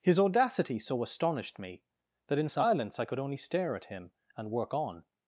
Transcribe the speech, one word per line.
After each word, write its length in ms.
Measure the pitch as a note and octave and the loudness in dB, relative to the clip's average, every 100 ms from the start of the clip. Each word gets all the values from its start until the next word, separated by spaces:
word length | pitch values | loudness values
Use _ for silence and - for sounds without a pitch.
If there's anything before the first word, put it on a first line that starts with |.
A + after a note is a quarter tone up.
His 180 | - F3 | 6 6
audacity 600 | G3 G#3+ B3+ - - A2+ | 6 4 4 2 -2 -2
so 240 | - B2+ | -2 -2
astonished 560 | A#2 - E3 D3 - - | -2 0 0 0 -6 -10
me 240 | F#2 F2+ _ _ _ _ _ | -12 -12 _ _ _ _ _
that 120 | D3 | 0
in 100 | D#3 | 0
silence 520 | D3 A3+ F#3 G#2+ - | 2 2 2 0 -4
I 60 | |
could 140 | A#2 B2+ | -4 -4
only 180 | C#3 C#3 | -4 -6
stare 380 | - F3+ F3 | -2 -2 0
at 100 | G2+ | -4
him 260 | - F#2+ F2+ _ _ - | -6 -12 -12 _ _ -12
and 140 | G#2+ | -4
work 220 | A#2 A2 | -4 -2
on. 300 | C#3+ C#3+ E2+ _ _ | -4 -4 -8 _ _